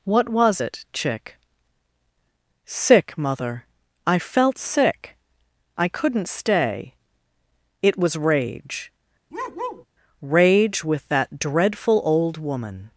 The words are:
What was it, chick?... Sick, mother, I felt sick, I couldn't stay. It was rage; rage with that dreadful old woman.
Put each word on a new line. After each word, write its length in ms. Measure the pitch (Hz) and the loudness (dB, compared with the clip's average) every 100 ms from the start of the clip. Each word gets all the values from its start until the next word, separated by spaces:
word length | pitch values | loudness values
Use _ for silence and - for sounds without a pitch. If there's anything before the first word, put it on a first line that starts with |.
What 240 | - 220 247 | 2 2 2
was 360 | 226 233 196 | 2 2 2
it, 240 | - - - | -4 -8 -12
chick?... 420 | - 147 110 - - _ _ _ _ _ _ _ _ _ _ _ _ | -4 -4 -4 -8 -20 _ _ _ _ _ _ _ _ _ _ _ _
Sick, 500 | - - - 226 - - | -16 -8 4 4 4 -6
mother, 480 | 143 135 123 120 _ _ _ _ - | -4 -4 -6 -8 _ _ _ _ 0
I 100 | 175 | 0
felt 400 | - 254 262 262 | 0 2 2 0
sick, 600 | - - 226 - - _ _ _ _ _ _ - | -4 2 2 0 -14 _ _ _ _ _ _ -6
I 120 | 175 | -4
couldn't 400 | - 311 233 180 | -2 -2 -2 -6
stay. 640 | - - 190 123 101 - _ _ _ _ _ _ _ _ _ | -6 0 0 0 -4 -12 _ _ _ _ _ _ _ _ _
It 160 | 196 190 | 0 2
was 160 | 175 | 0
rage; 800 | 156 156 147 117 - 135 - - _ _ _ _ 339 508 339 494 - - _ _ _ | 2 2 2 0 -8 -12 -14 -14 _ _ _ _ -10 -10 -8 -10 -10 -20 _ _ _
rage 600 | 139 160 180 196 214 196 | 0 4 6 4 2 -2
with 240 | 156 151 _ | -4 -4 _
that 320 | 139 - 143 | -2 -2 -6
dreadful 600 | 151 151 196 202 - 214 | -2 0 0 0 0 2
old 340 | 156 160 165 160 | 2 2 0 -4
woman. 480 | 151 131 113 95 104 | -6 -6 -6 -12 -16